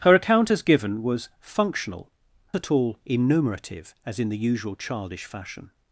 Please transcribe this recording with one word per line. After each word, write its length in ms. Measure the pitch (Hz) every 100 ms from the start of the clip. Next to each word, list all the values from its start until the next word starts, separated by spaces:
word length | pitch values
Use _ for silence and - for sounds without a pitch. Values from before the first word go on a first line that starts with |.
Her 140 | 185
account 360 | 185 - 226 220
as 120 | 214
given 400 | - 147 104 107
was 280 | 120 120 - _
functional, 720 | - - 208 - - 90 - _ _ _ _
at 160 | - -
all 280 | 143 120 107
enumerative 880 | - 120 123 160 135 95 - 87 80 _
as 140 | - 98
in 100 | 110
the 80 | 107
usual 380 | 117 117 104
childish 500 | 98 - 120 95 90
fashion. 460 | - 104 92 - 92 _ _